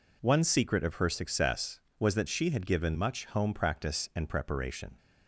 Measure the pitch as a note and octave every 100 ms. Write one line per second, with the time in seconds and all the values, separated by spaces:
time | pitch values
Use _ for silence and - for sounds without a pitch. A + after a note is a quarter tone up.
0 | _ _ A#2 D3+ E3 - A#2 G2 E2 -
1 | E2+ - D#2+ - C#2 A#1+ - - _ _
2 | G#2+ G2+ E2+ - E3 C3 F2+ F2 E2 D#2+
3 | A2 - - G#2+ G#2 G2+ E2 C#2+ D#2 -
4 | - - D#2 D#2+ - C#2+ B1+ - G1+ -
5 | _ _